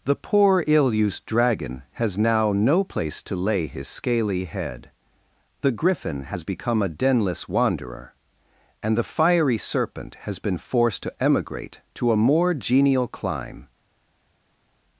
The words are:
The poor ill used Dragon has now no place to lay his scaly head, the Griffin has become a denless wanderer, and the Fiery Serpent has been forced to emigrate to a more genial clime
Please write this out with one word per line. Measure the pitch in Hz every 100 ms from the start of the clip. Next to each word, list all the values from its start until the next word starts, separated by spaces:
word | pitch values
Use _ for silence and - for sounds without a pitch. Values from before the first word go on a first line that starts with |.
The | -
poor | 143 - 208 202 185
ill | 151 151 135
used | 110 107 - -
Dragon | 113 123 104 67 65 -
has | - 113 92
now | 113 113 107
no | 101 113 170
place | 196 - 80 -
to | -
lay | 92 95 101 78
his | 67 69
scaly | - 123 117 107 92
head, | 90 98 76 60 - _ _ _ _ _ _ _
the | 139
Griffin | 113 175 180 - 69
has | 67 95
become | 80 92 - 117
a | 95
denless | 78 131 127 98 85 -
wanderer, | 98 123 80 64 58 62 _ _ _ _ _ _ _
and | 110 110
the |
Fiery | 113 - 165 175 147 113
Serpent | - 139 120 - 58 -
has | - 98
been | 104 87
forced | - 123 117 -
to | - -
emigrate | 139 127 78 64 53 - _
to | - 120
a | 110
more | 117 156 175
genial | 156 - 127 139 131 123
clime | - 95 73 57 57 65 _ _ _ _ _ _ _ _ _ _ _ _